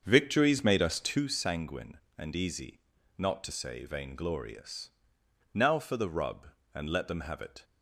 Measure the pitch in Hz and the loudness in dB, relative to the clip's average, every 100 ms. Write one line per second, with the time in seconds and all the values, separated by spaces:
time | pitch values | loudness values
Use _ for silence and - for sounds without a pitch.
0 | 95 131 143 151 147 139 110 98 85 - | 8 6 6 4 4 4 4 4 4 0
1 | - 143 143 - 95 85 80 67 57 - | -2 -2 -2 -2 -2 -2 -4 -8 -10 -18
2 | _ - 78 82 90 - - - _ _ | _ -10 -6 -2 -2 -4 -10 -16 _ _
3 | _ - 95 - - - 65 60 65 73 | _ -2 -2 -2 -6 -8 -8 -10 -8 -8
4 | 69 69 85 78 58 52 - - - _ | -8 -4 -2 -2 -6 -12 -14 -14 -14 _
5 | _ _ _ _ _ 101 135 156 - 123 | _ _ _ _ _ 2 4 4 0 -2
6 | 98 80 67 50 - _ _ 73 73 90 | 0 0 -2 -4 -16 _ _ -8 -2 -2
7 | - 85 76 76 - - _ _ | 0 -6 -4 -8 -10 -16 _ _